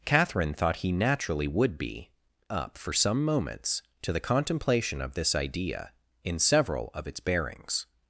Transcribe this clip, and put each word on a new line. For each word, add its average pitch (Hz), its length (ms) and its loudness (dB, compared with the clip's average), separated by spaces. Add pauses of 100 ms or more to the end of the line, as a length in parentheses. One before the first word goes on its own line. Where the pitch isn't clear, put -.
Catherine 104 480 2
thought 82 240 2
he 92 140 0
naturally 90 560 0
would 90 300 2
be, 58 320 -8 (400)
up 78 280 -6
for - 160 -8
some 123 320 2
moments 92 580 -2 (180)
to 92 120 -2
the 82 80 0
contemplation 123 800 0
of 67 140 -6
this - 200 0
idea, 71 560 -4 (320)
in 85 160 -4
several 76 560 2
of 76 120 -6
its - 140 -10
bearings. - 680 -2 (220)